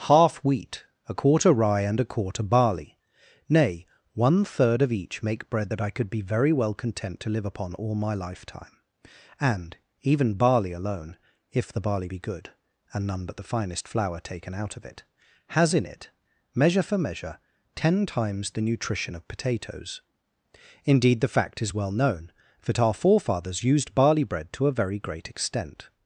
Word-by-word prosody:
Half 155 +2 +7
wheat, 135 -3 -2 0.2
a - - -6
quarter 160 +6 +6
rye 105 -5 +3
and 105 +4 -1
a 130 - +3
quarter 110 -2 -4
barley, 110 - +2 0.5
nay, 125 - +3 0.3
one 150 - +5
third 125 - +2
of 140 -3 +4
each, 100 -6 -5
make 110 0 -4
bread 110 -4 -2
that 110 - -5
I 105 - -1
could 100 - -4
be 110 +2 -4
very 110 - +2
well 115 -8 +1
content 100 -5 -6
to - - -7
live 110 -1 -2
upon 95 -3 -7
all 110 +2 -5
my 105 0 -2
lifetime; 90 -1 -11 0.6
and, 95 -11 -1 0.3
even 135 -6 +2
barley 120 -3 +4
alone, 90 -2 -7 0.3
if - - -2
the - - -3
barley 100 -3 -2
be 95 +1 -9
good, - - -9 0.4
and 100 -1 -3
none 95 -2 -5
but 90 - -11
the 100 - -13
finest 100 -8 -3
flour 95 -7 -2
taken 90 0 -11
out 100 +1 -7
of - - -15
it, - - -16 0.5
has - - +6
in - - +2
it, - - -16 0.4
measure 170 +8 +4
for 205 +3 -1
measure, 155 - -5 0.4
ten 185 +6 +2
times 100 - -3
the 110 - -5
nutrition 110 -5 -2
of 85 - -14
potatoes. 120 -5 -6 0.8
Indeed 125 -4 +5
the - - +1
fact - - 0
is 100 -4 -2
well 100 -2 -3
known, 100 -8 0 0.3
that - - -1
our 115 -2 +4
forefathers 100 - +2
used 135 +2 +2
barley 150 +2 +6
bread 85 -4 -7
to 140 - 0
a 145 - +1
very 100 +2 -1
great 80 -5 -8
extent. - - -5
110 Hz, 175 wpm, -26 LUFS, 95-130 Hz, 0.8 s, Half